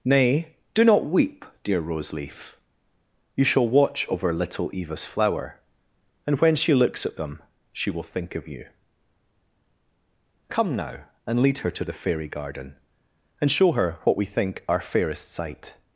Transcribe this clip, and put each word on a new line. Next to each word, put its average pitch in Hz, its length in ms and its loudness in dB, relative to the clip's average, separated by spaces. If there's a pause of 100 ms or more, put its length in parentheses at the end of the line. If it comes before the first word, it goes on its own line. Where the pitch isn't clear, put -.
Nay, 135 520 2 (180)
do 220 100 4
not 226 220 6
weep, 151 400 0 (180)
dear 95 160 0
Rose 80 320 -4
Leaf; - 480 -10 (760)
you 135 80 2
shall 127 260 4
watch 135 400 2
over 90 240 0
little 85 400 -2
Eva's 80 320 -6
flower, 92 540 -2 (680)
and 143 160 0
when 160 140 4
she 151 180 2
looks 127 320 2
at - 120 -6
them 73 260 -8 (280)
she - 200 -4
will 82 100 -4
think 87 320 -8
of 76 140 -8
you. 67 180 -12 (1800)
Come 196 260 0
now 76 260 -6 (260)
and 120 120 0
lead 135 200 2
her - 100 -2
to 85 160 -4
the 90 80 -6
Fairy 80 340 -4
garden, 71 500 -10 (640)
and 147 120 2
show 185 220 4
her 90 300 0
what - 140 2
we 101 80 0
think 95 420 -4
our 87 140 0
fairest 82 500 -2
sight. - 460 -8 (180)